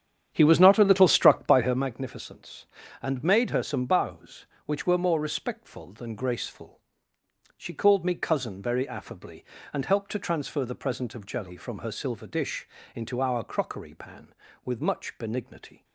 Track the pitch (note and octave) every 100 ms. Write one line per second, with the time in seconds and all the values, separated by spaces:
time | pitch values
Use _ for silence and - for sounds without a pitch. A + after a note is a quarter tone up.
0 | _ _ _ - D3+ E3 F#3 G3+ G3+ F#3
1 | F#3 - D#3+ - - C3 A#2 B2+ C3+ B2
2 | C3 - - - - - - - - -
3 | C3 C3 D#3 G#3+ A3+ C3 A#2+ C3 B2+ F3+
4 | A#2+ F2 - - - _ - D3 - F3+
5 | F3+ D#3+ D3+ - - A3 - - D#2+ G#2+
6 | A#2 A2 B2+ A#2+ - - - - _ _
7 | _ _ _ _ _ _ - E3 G3+ G3+
8 | E3+ F3+ - D3+ A#2 F#2+ A#2+ B2 C#3 A2+
9 | - F#2+ E2+ E2 _ - - D3 C3 G3+
10 | G3+ G#3 - D#3+ C3+ D3+ B2 B2 C3+ A#2+
11 | B2 A2 F#2+ B2 F#2 F2+ - G#2 A2+ -
12 | C3 A#2 G2+ D#3+ D3 - - - - -
13 | A#2 B2 C3 B2 G#2+ - F#3 - D#2 D#2+
14 | - F2+ A#2 _ - - - A#2 D#3+ -
15 | - _ A2 A#2+ - - - - _